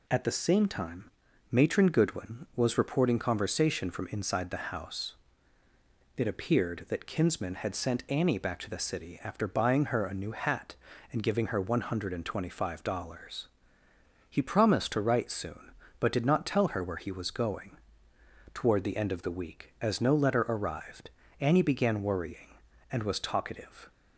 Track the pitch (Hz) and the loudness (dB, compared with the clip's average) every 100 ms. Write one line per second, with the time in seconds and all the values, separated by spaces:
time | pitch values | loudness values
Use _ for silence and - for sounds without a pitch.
0 | _ 127 - - - 196 214 - 82 87 | _ 0 0 -2 2 4 4 0 -6 -8
1 | - _ _ _ _ 117 151 - 190 123 | -16 _ _ _ _ 4 6 6 6 6
2 | 101 - - 117 165 - 117 - - - | 4 0 -10 -14 -10 0 2 2 0 2
3 | 123 117 - 110 98 - 156 - 92 - | 4 4 2 0 0 2 0 0 -4 -4
4 | 95 107 - 92 90 87 - 85 - - | -6 -4 -2 -2 -4 -6 -6 -8 -8 -10
5 | - - _ _ _ _ _ _ _ _ | -10 -12 _ _ _ _ _ _ _ _
6 | _ - 110 95 - 151 87 87 - 107 | _ -2 -2 -2 2 2 2 -4 -6 -8
7 | - - 165 - 92 92 107 - 135 120 | -4 2 2 2 -6 -4 -6 -2 -2 -2
8 | - 139 175 101 95 87 - 90 - 87 | -2 0 0 0 -2 -6 -8 -8 -6 -6
9 | 82 85 110 - 104 110 117 135 143 120 | -8 -10 -10 -4 -2 2 2 2 2 0
10 | 92 95 101 - - 135 - - - - | -2 -4 -6 -4 -4 -4 -8 -20 -20 -20
11 | - 120 107 107 110 104 95 117 - 113 | -8 -2 0 0 0 -2 0 -2 -2 -4
12 | 101 87 82 104 90 - 92 80 110 92 | -4 -6 -4 -6 -6 -4 -4 -4 -4 -4
13 | 82 82 - - - _ _ _ _ _ | -6 -14 -14 -14 -14 _ _ _ _ _
14 | _ _ _ - - 190 220 135 - 110 | _ _ _ -2 2 4 6 6 2 0
15 | 104 120 - - 85 - - - - - | 2 2 0 -8 -10 -12 -20 -20 -20 -2
16 | 120 123 117 156 - 202 190 95 90 82 | 0 2 2 0 2 2 2 0 -4 -6
17 | - 92 90 - 113 92 - - - - | -6 -6 -8 -2 -2 -2 -10 -20 -20 -20
18 | - _ - - - - 120 104 98 95 | -20 _ -20 -20 -16 0 4 4 2 -2
19 | 104 90 90 87 82 - - _ 113 98 | -2 -2 -4 -4 -8 -10 -20 _ -4 2
20 | 120 151 139 120 117 110 95 78 - - | 2 4 4 2 0 0 -2 -4 -12 -18
21 | - _ - - 139 180 165 127 120 107 | -20 _ -20 -2 4 4 4 2 2 2
22 | 101 95 80 - - - _ _ _ 127 | 0 0 -2 -10 -20 -20 _ _ _ -4
23 | 104 92 - 98 - - - - - _ | -2 -2 -2 -2 -2 -12 -12 -20 -20 _
24 | _ | _